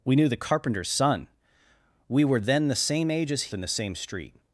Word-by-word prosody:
We 130 Hz, -, +3 dB
knew 150 Hz, +2 st, +6 dB
the -, -, -1 dB
Carpenter's 125 Hz, -, -2 dB
Son! -, -, +2 dB, 0.8 s
We 140 Hz, +5 st, +4 dB
were 135 Hz, -3 st, +3 dB
then 140 Hz, +7 st, +2 dB
the 130 Hz, -, 0 dB
same 160 Hz, +2 st, +1 dB
age 160 Hz, -1 st, -1 dB
as 140 Hz, -6 st, -2 dB
in 95 Hz, -, -6 dB
the 90 Hz, -, -8 dB
same 100 Hz, -4 st, -2 dB
street. 80 Hz, -, -9 dB
135 Hz, 210 wpm, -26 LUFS, 110-150 Hz, 0.8 s, knew